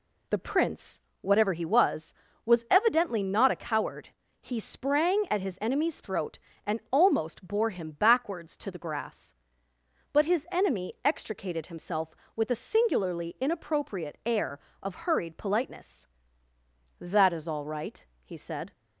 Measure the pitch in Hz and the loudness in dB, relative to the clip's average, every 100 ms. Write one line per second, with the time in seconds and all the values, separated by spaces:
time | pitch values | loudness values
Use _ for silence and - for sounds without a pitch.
0 | _ _ _ 202 - 392 190 160 - - | _ _ _ -4 0 0 0 -2 -8 -10
1 | _ _ 190 196 202 170 165 226 156 156 | _ _ 2 4 4 0 2 4 2 0
2 | - - _ _ - 233 - 349 453 302 | -8 -12 _ _ 2 2 6 4 4 2
3 | 349 226 196 202 254 180 - 220 175 143 | 0 -2 0 2 2 2 0 0 0 -6
4 | - _ _ _ - 233 - - 277 285 | -14 _ _ _ -6 -4 -4 -4 0 2
5 | 339 403 415 208 190 180 226 277 330 - | 2 2 0 -2 -2 -4 -2 0 -2 -4
6 | - 185 151 - _ _ - 220 _ 269 | -4 -2 -2 -10 _ _ -4 -4 _ 4
7 | 381 247 160 - 175 208 220 180 160 147 | 6 4 -2 -10 -4 -2 0 -2 -8 2
8 | 208 233 - 180 165 - 202 170 165 151 | 4 4 2 -10 -10 -10 -8 -6 -6 -6
9 | 135 - - - _ _ _ _ _ _ | -6 -12 -14 -16 _ _ _ _ _ _
10 | _ 294 302 339 - 349 392 208 180 - | _ 2 4 0 0 0 2 2 -4 -2
11 | - 311 - 202 196 165 - 165 - 160 | -2 -2 -8 -6 -4 -4 -6 -10 -4 -4
12 | 165 _ _ - 220 247 - 440 466 262 | -4 _ _ -4 0 0 2 2 4 2
13 | 185 170 170 - 277 320 - 294 285 185 | 0 -2 -4 -2 -2 -2 0 -2 -2 -6
14 | 151 - - 226 143 143 _ _ 196 - | -6 -6 -2 0 0 -6 _ _ -8 -6
15 | - 285 165 - 208 208 269 147 - - | 0 0 0 -6 0 0 0 -8 -12 -12
16 | - _ _ _ _ _ _ _ _ _ | -18 _ _ _ _ _ _ _ _ _
17 | 175 202 190 170 151 151 147 151 170 - | 0 4 4 2 -4 -4 -4 -4 -6 -10
18 | _ _ _ 165 - 151 190 _ _ _ | _ _ _ -12 -8 -8 -8 _ _ _